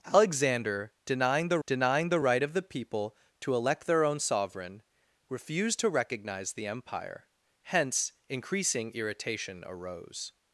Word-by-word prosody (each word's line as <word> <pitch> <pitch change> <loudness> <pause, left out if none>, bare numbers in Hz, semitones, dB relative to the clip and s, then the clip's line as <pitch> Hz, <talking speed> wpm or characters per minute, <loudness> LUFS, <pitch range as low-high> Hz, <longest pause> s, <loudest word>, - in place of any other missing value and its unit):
Alexander, 125 - +4
denying 135 +5 +2
the 175 -1 +3
denying 135 +5 +3
the 175 -1 +4
right 125 -1 +4
of 145 +3 -2
the 190 - +1
people 110 - -6 0.2
to 135 - -2
elect 135 +8 0
their 165 -2 +5
own 150 0 +1
sovereign, 100 -4 -2 0.5
refused 175 - -1
to 225 - +4
recognize 100 - -2
the 105 -1 -7
empire. 115 +4 -8 0.4
Hence - - +2
increasing 135 - -1
irritation 105 -4 -5
arose. 90 -1 -9
125 Hz, 130 wpm, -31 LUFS, 105-155 Hz, 0.5 s, their